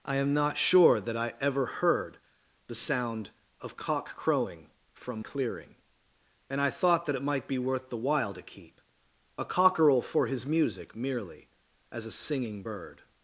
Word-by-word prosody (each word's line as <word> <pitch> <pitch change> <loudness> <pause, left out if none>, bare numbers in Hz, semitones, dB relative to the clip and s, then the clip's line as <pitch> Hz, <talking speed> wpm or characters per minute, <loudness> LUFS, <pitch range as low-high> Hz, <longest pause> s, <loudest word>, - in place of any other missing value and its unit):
I 135 - -4
am 140 +1 0
not 150 0 0
sure 175 -10 +7
that 115 +3 -6
I 115 0 -3
ever 140 -1 0
heard - - -1 0.5
the 120 - -6
sound 115 -3 +1 0.3
of - - -12
cock - - -4
crowing - - -2 0.2
from 110 -3 -9
clearing, 130 +2 -6 0.7
and 135 +1 -3
I 140 0 +2
thought 170 +3 +1
that 145 -2 -1
it 135 - -6
might 145 -3 -2
be 135 - -3
worth 130 0 -3
the 120 - -6
while 130 -5 -1
to - - -13
keep - - -17 0.6
a - - -5
cockerel 160 -8 +4
for - - 0
his 130 -2 -2
music 155 -4 -2
merely, 120 - -6 0.4
as 115 -1 -4
a 115 - -6
singing 115 -9 +4
bird. - - -10
130 Hz, 170 wpm, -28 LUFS, 115-145 Hz, 0.7 s, sure